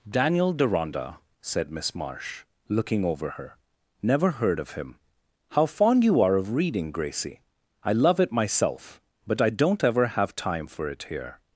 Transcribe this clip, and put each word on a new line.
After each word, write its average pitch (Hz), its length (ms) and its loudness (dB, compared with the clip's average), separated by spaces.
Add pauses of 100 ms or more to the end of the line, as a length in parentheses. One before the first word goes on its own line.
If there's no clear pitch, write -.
"'Daniel 170 440 2
Deronda'?" 82 640 -2 (240)
said 76 300 -4
Miss 80 220 -8
Marsh, - 500 -8 (240)
looking 107 380 0
over 76 260 -2
her. - 260 -14 (440)
"Never 143 300 2
heard 110 280 0
of 76 120 -10
him. 67 260 -10 (540)
How 156 140 4
fond 233 380 4
you 196 180 4
are 95 160 6
of 95 180 0
reading, 117 380 -2
Gracie! 76 500 -8 (420)
I 101 100 0
love 160 260 4
it 185 120 2
myself, 107 720 -2 (240)
but 110 160 0
I 113 80 4
don't 151 340 2
ever 123 240 2
have 101 280 -2
time 82 320 -4
for 76 220 -6
it - 200 -10
here." 64 300 -8 (160)